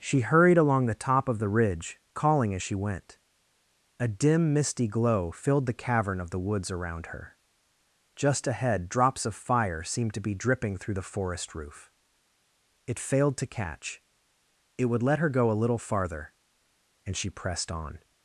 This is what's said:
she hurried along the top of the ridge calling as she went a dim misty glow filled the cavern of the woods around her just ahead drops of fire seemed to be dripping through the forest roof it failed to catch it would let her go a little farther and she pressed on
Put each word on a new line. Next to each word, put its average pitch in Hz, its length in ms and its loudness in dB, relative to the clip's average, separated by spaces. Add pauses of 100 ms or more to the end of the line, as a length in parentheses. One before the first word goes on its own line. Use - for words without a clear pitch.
she 139 180 2
hurried 165 360 6
along 139 300 4
the 110 80 0
top 131 340 2
of 117 80 0
the 107 100 0
ridge 101 520 2 (160)
calling 139 400 2
as 90 80 -4
she - 140 -4
went 98 440 -4 (800)
a 123 80 -2
dim 151 460 2
misty 139 340 0
glow 107 460 0
filled 139 340 0
the 123 160 -6
cavern 101 380 0
of 85 100 -8
the 95 80 -4
woods 98 320 -2
around 85 360 -6
her - 300 -14 (760)
just 139 320 0
ahead 110 400 -2
drops 127 380 0
of 110 100 -4
fire 101 480 -2
seemed 113 320 -4
to 110 60 -6
be 104 140 -4
dripping 107 420 -2
through 104 180 -6
the 95 100 -4
forest 90 520 -6
roof 73 360 -14 (960)
it 120 100 -4
failed 139 400 2
to 131 80 -4
catch - 560 -10 (760)
it 127 80 2
would 117 180 2
let 147 160 2
her 160 100 2
go 123 220 4
a 107 80 2
little 117 180 2
farther 90 560 -4 (720)
and 95 100 -4
she - 140 -4
pressed - 400 -6
on 80 300 -8 (240)